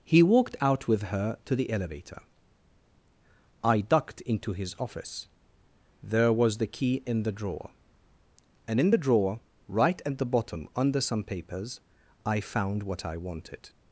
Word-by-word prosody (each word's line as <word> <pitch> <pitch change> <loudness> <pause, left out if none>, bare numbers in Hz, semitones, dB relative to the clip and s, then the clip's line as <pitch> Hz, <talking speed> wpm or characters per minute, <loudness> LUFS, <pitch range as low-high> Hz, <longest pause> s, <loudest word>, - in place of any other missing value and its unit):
He 165 +1 +8
walked 235 +8 +5
out 135 -1 +2
with 110 -2 +3
her 105 +2 -3
to 130 - +1
the 130 -2 -1
elevator. 90 -9 -6 1.4
I 115 -2 +4
ducked 155 +9 +1
into 110 -2 -3
his 95 -1 -6
office. - - -7 0.7
There 115 +3 +4
was 115 -2 +3
the 110 -3 -1
key 130 +3 -1
in 115 -3 -1
the 110 - -1
drawer, 100 -2 -7 0.9
and 115 +2 +1
in 185 +8 +5
the 230 - +6
drawer, 110 - +2 0.3
right 135 - +3
at 140 -2 -3
the 135 - 0
bottom 115 - -2
under 135 +2 +2
some 110 -4 0
papers, 95 +3 -8 0.4
I 105 0 0
found 105 -1 -3
what 95 -3 -6
I 80 0 -6
wanted." 85 -1 -11
110 Hz, 155 wpm, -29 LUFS, 100-130 Hz, 1.4 s, He